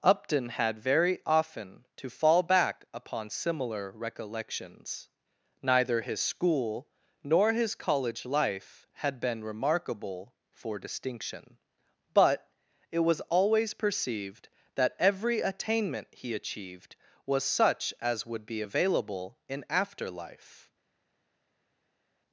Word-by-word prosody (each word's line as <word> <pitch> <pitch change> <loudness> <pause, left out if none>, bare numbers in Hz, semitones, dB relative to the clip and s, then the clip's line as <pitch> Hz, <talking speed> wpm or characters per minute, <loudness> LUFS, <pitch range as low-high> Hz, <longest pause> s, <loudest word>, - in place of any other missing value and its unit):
Upton 145 -9 +4
had 110 -2 0
very 160 +10 +3
often 155 -9 0
to 130 - -8
fall 160 +7 +5
back 185 0 +3
upon 115 -2 -7
similar 115 - -3
recollections; 115 0 -7 0.5
neither 125 -3 +4
his - - -4
school 135 -7 0 0.3
nor 180 +9 +5
his 230 -2 +1
college 125 -5 -1
life 125 -8 -1 0.2
had 140 -3 -1
been 115 -3 -2
remarkable 110 - -3 0.2
for 110 -2 -6
distinction; 120 +3 -7 0.6
but - - +5 0.4
it 165 - 0
was 165 -1 +3
always 210 +5 +4
perceived 120 - -2 0.3
that 130 -1 +2
every 205 +5 +3
attainment 210 +1 -1
he 120 - -7
achieved 95 -4 -7 0.3
was 135 0 +1
such - - +3
as 120 -2 -1
would 115 -2 -7
be 110 -2 -4
available 105 - -1
in 135 +1 -6
after 195 - -1
life. 85 -1 -14
130 Hz, 110 wpm, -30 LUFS, 110-170 Hz, 0.6 s, fall